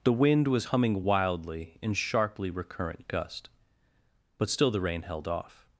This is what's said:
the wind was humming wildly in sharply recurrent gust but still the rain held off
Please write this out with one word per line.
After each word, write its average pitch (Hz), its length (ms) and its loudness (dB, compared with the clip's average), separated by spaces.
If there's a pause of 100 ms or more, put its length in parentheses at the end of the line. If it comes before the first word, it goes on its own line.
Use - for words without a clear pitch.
the 123 100 6
wind 143 340 4
was 123 180 2
humming 110 440 0
wildly 87 760 -2
in 107 140 -2
sharply 107 560 -2
recurrent 87 580 -8
gust - 400 -6 (880)
but 107 120 -2
still 139 200 2
the 104 120 -2
rain 85 200 -2
held 80 240 -8
off - 400 -8 (140)